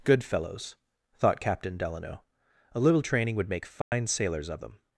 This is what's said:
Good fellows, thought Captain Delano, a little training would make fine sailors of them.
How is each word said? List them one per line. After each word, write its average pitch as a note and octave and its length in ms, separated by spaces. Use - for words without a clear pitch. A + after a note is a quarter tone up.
Good C3 200
fellows, E2+ 540
thought - 260
Captain F#2 380
Delano, E2 460
a A#2+ 60
little D#3 240
training A#2 320
would G2+ 140
make F2+ 180
fine - 400
sailors E2 420
of D#2 140
them. A1+ 180